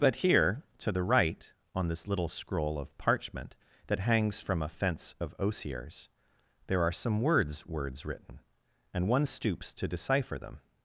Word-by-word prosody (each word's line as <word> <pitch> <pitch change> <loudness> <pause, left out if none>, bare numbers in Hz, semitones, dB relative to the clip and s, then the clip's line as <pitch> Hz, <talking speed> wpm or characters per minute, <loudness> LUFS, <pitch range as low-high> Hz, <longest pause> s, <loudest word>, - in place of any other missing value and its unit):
But 135 +5 +4
here, 145 - +5
to 105 - -1
the 90 -1 0
right, 85 -2 +3 0.2
on 95 -2 0
this 85 +3 -2
little 90 -5 0
scroll 75 -1 -2
of 70 - -10
parchment - - -1 0.3
that - - 0
hangs 110 0 +3
from 85 -5 -1
a 75 - -2
fence 85 0 -2
of - - -6
osiers, 75 - -3 0.6
there 95 -2 +2
are 85 0 +3
some 110 +2 +1
words 75 - +2
words 70 -4 -5
written, - - -9 0.5
and 90 +2 0
one 135 +5 +4
stoops 110 - 0
to - - -3
decipher 135 +10 0
them... - - -13
90 Hz, 165 wpm, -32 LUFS, 80-110 Hz, 0.6 s, here